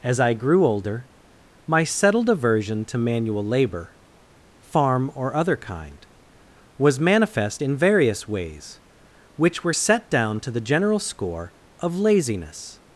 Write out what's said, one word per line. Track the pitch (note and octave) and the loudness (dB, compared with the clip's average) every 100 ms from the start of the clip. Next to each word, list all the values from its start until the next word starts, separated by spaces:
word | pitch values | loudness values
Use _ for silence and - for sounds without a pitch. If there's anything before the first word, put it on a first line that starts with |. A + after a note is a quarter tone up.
As | B2 B2 | -2 0
I | A#2+ | 2
grew | A2+ B2+ F3+ | 0 2 4
older, | D3+ G#2 G#2 A2+ - - _ _ _ _ - | 4 2 -4 -8 -10 -20 _ _ _ _ 0
my | D#3+ | 0
settled | E3 - G3+ A3+ A#3+ | 0 2 2 4 2
aversion | G3 A#2+ A2 G#2 A2 | 2 2 2 0 -6
to | A2 B2 | -4 -2
manual | A#2+ A#2 A2+ G#2 | -2 -2 -2 -4
labor, | G#2 B2+ B2+ F2 E2 _ - _ _ _ _ _ | -2 0 0 -2 -12 _ -20 _ _ _ _ _
farm | - E3 C#3 B2+ C3+ | -4 0 2 0 -2
or | C3+ C3 | -4 -4
other | D3 E3+ | -2 -2
kind, | C#3+ - E2+ D2+ C#2+ - - - - - _ - | -4 -6 -12 -12 -18 -20 -20 -20 -20 -20 _ -20
was | - C#3+ C3 | 2 2 4
manifest | E3 G#3+ A3 - G#2 - | 2 2 2 0 -4 -4
in | C3+ | -4
various | C#3 F3+ G#3 C3 G#2 | 2 4 4 4 0
ways, | - G#2 E2+ D2+ - - _ _ - _ _ | -6 -6 -6 -10 -18 -20 _ _ -20 _ _
which | - E3+ - | 0 0 0
were | F3 | -4
set | D#3 - A3+ - | -2 2 0 2
down | C#3 A2 G#2+ | 0 0 -2
to | B2+ | -4
the | A#2 | -6
general | A2 D3+ G#3 G#3+ | 0 0 2 0
score | - - F#2+ E2+ E2+ _ - - | -4 -6 -6 -6 -10 _ -20 -6
of | E3+ F3+ | -6 0
laziness. | G#3+ G#3 B2+ G2+ D2+ - - - _ | 4 4 2 -4 -8 -14 -18 -20 _